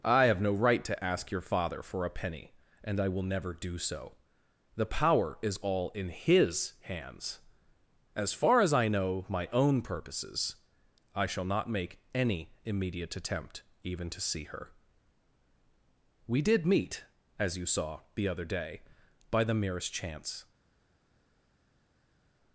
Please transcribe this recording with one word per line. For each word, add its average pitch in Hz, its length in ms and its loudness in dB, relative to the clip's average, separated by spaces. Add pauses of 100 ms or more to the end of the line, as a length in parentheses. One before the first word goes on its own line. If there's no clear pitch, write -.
I 127 220 6
have 104 160 4
no 104 120 2
right 117 320 4
to - 180 -4
ask 90 260 -2
your 92 120 -2
father 85 420 0
for 92 220 -2
a 87 40 -2
penny, - 440 -8 (300)
and 101 160 -2
I 98 80 2
will 95 160 0
never 92 300 -2
do 87 240 -6
so. - 400 -6 (580)
The 110 100 0
power 127 560 2
is 98 160 -2
all 95 340 0
in 95 180 -4
his 135 760 2
hands. - 580 -10 (760)
As 104 180 -2
far 233 280 6
as 170 120 4
I 120 140 4
know 95 420 0
my 90 180 -2
own 135 360 4
purposes, - 720 -6 (580)
I 101 140 0
shall 92 180 -4
not 98 240 -2
make 95 460 -4
any 113 360 0 (140)
immediate 92 500 -2
attempt - 480 -6 (200)
even 87 260 -6
to 87 120 -10
see - 240 -6
her. - 280 -12 (1500)
We 120 160 2
did 190 240 4
meet, 165 400 2 (320)
as 92 200 -2
you 90 80 -6
saw, 78 360 -2 (140)
the 101 120 0
other 87 180 -2
day, 80 360 -6 (480)
by 113 140 4
the 113 100 2
merest 95 400 0
chance. - 540 -10 (2000)